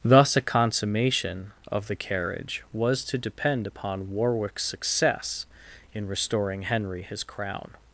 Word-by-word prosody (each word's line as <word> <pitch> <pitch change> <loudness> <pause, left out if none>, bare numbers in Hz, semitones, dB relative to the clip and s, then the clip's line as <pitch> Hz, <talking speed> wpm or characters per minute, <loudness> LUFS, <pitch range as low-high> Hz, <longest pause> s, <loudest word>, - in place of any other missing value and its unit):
Thus 135 +4 +9
a 140 - +6
consummation 110 -4 +2 0.2
of 105 +1 -2
the 100 - -3
carriage - - -3
was 120 +4 +1
to 135 - -2
depend 125 0 -1
upon 95 -1 -6
Warwick's 110 -1 0
success - - +1 0.5
in 105 -2 -6
restoring 100 -1 -1
Henry 95 -3 -2
his - - -4
crown. - - -8
105 Hz, 130 wpm, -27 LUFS, 100-120 Hz, 0.5 s, Thus